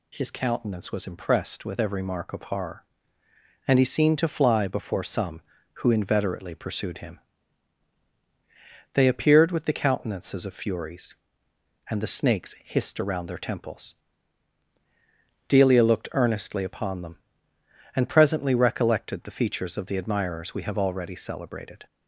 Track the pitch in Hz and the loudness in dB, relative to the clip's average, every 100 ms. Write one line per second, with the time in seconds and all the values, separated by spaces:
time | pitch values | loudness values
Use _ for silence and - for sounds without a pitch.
0 | _ - 131 - 131 120 104 90 - 98 | _ -8 -6 -4 -4 -2 -6 -8 -8 -6
1 | - 87 - 117 - - - 101 107 98 | -6 -8 0 0 0 -8 -6 -4 -2 -2
2 | 95 92 - 92 - 98 87 - _ _ | -4 -6 -6 -10 -6 -6 -6 -10 _ _
3 | _ _ _ _ _ _ - 131 127 - | _ _ _ _ _ _ 2 4 4 4
4 | 156 156 156 - 131 110 98 101 - 101 | 2 2 -2 2 4 4 0 -4 -4 -4
5 | 90 - 92 80 _ _ _ - 127 110 | -2 -2 -4 -6 _ _ _ -2 2 2
6 | 98 107 101 90 92 82 95 - 92 85 | 2 2 0 -4 -8 -10 -6 -4 -6 -8
7 | 87 82 _ _ _ _ _ _ _ _ | -14 -16 _ _ _ _ _ _ _ _
8 | _ _ _ _ _ _ - - _ - | _ _ _ _ _ _ -20 -20 _ 2
9 | 131 - 151 147 165 170 - - 139 131 | 4 4 6 8 8 2 -2 0 0 0
10 | 117 95 - 92 95 - 104 90 80 87 | -4 -4 -4 -4 -6 -6 -4 -4 -6 -10
11 | - - _ _ _ _ _ _ - 107 | -12 -14 _ _ _ _ _ _ -6 -4
12 | 104 - 135 101 - - - 127 - - | 2 2 2 0 -4 -10 -4 0 0 -2
13 | 101 92 87 87 - 95 - - - _ | -4 -4 -6 -8 -6 -8 -8 -12 -12 _
14 | _ _ _ _ _ _ _ _ _ _ | _ _ _ _ _ _ _ _ _ _
15 | _ _ _ _ _ 135 135 123 113 110 | _ _ _ _ _ 6 8 6 4 2
16 | - - 120 107 - 101 95 - 101 92 | -2 0 0 0 -4 -4 -6 -6 -6 -6
17 | 87 85 _ _ _ _ _ _ - - | -8 -14 _ _ _ _ _ _ -6 -2
18 | 123 - 151 156 139 123 123 - 117 110 | 2 6 6 4 0 2 2 2 0 0
19 | - 90 - - 110 - 90 - 95 95 | -2 -10 -10 -4 -2 -2 -6 -6 -4 -4
20 | 95 104 92 82 82 104 87 101 95 92 | -2 -2 -2 -6 -8 -6 -4 -2 -2 -2
21 | 90 90 - 85 87 85 82 90 - _ | -8 -8 -6 -8 -10 -12 -14 -18 -20 _